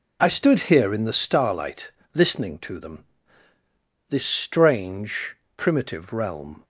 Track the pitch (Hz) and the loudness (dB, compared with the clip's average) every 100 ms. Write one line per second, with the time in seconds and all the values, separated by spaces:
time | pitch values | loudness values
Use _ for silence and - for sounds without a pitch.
0 | _ _ 175 - 277 247 - 151 101 107 | _ _ 0 4 4 4 6 4 4 0
1 | 110 - - 156 120 87 73 - - _ | -2 -2 0 2 2 -2 -6 -10 -18 _
2 | _ 151 170 - 101 76 - 90 80 78 | _ 0 2 2 -6 -8 -12 -12 -12 -16
3 | _ _ _ _ _ _ _ _ _ _ | _ _ _ _ _ _ _ _ _ _
4 | _ 139 - - - 165 160 117 92 95 | _ -4 -2 -4 -2 4 4 4 -4 -8
5 | 104 - - - _ - - 156 120 80 | -8 -8 -10 -14 _ -4 -2 0 -4 -10
6 | 90 113 107 78 73 76 | -8 -6 -6 -6 -12 -16